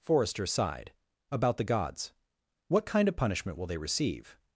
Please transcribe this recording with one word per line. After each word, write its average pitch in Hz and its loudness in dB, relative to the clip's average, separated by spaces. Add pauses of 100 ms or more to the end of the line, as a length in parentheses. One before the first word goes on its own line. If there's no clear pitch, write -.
Forrester 120 2
sighed. 78 -2 (400)
"About 123 2
the 120 -2
Gods 104 -2 (540)
what 196 2
kind 208 4
of 185 0
punishment 95 -2
will 90 -6
they 87 -2
receive?" 76 -4 (180)